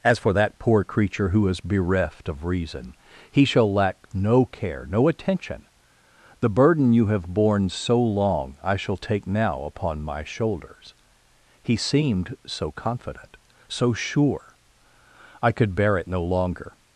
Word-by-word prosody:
"As -, -, +5 dB
for -, -, +1 dB
that 105 Hz, 0 st, +2 dB
poor 110 Hz, -5 st, +3 dB
creature 100 Hz, 0 st, -1 dB
who 105 Hz, +2 st, +3 dB
is 95 Hz, -1 st, -2 dB
bereft 95 Hz, -2 st, -1 dB
of 75 Hz, +4 st, -8 dB
reason, 85 Hz, -7 st, -6 dB, 0.3 s
he 140 Hz, -, +5 dB
shall 115 Hz, -4 st, +4 dB
lack 100 Hz, -2 st, 0 dB
no 110 Hz, +7 st, +4 dB
care, -, -, -9 dB
no 115 Hz, +9 st, +3 dB
attention. 185 Hz, +2 st, -3 dB, 0.7 s
The 120 Hz, -, +2 dB
burden 135 Hz, -, +5 dB
you 115 Hz, -2 st, +5 dB
have 105 Hz, -5 st, -1 dB
borne 100 Hz, +1 st, +2 dB
so 120 Hz, +7 st, +1 dB
long 100 Hz, -, 0 dB
I 95 Hz, +1 st, -1 dB
shall 95 Hz, 0 st, -4 dB
take 105 Hz, +2 st, -4 dB
now 105 Hz, +2 st, -1 dB
upon 80 Hz, -3 st, -6 dB
my 75 Hz, 0 st, -7 dB
shoulders." 105 Hz, -, -6 dB, 0.7 s
He 120 Hz, -, 0 dB
seemed 115 Hz, -, 0 dB
so -, -, -5 dB
confident, 115 Hz, +2 st, -8 dB, 0.3 s
so 120 Hz, -1 st, 0 dB
sure. 140 Hz, +5 st, -1 dB, 0.8 s
I -, -, +4 dB
could 105 Hz, -7 st, 0 dB
bear 105 Hz, +1 st, +3 dB
it 85 Hz, 0 st, -5 dB
no 90 Hz, -1 st, -3 dB
longer. 90 Hz, 0 st, -3 dB
100 Hz, 150 wpm, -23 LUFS, 90-115 Hz, 0.8 s, As